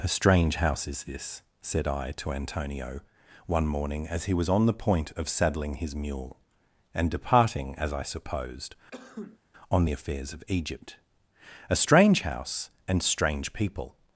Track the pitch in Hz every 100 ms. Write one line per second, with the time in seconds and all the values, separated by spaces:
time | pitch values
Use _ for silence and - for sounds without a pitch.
0 | 90 - 98 92 82 - 82 71 - 67
1 | - 67 - - _ _ - 80 73 69
2 | 65 - 80 69 71 - 71 69 64 67
3 | - _ _ - - 82 76 73 73 73
4 | 78 85 - 87 85 98 113 110 - 87
5 | 76 - 80 - 82 76 73 71 78 73
6 | 73 67 65 - _ _ _ _ _ 87
7 | 82 80 - 123 113 73 67 71 76 71
8 | 67 - - 76 64 64 - - - -
9 | - - 196 - _ - - 92 80 73
10 | - 69 67 76 - 92 78 - - -
11 | _ _ _ _ - - - - - 156
12 | 208 180 82 62 - - - _ - 92
13 | - - 80 73 71 - 104 - 64 _
14 | _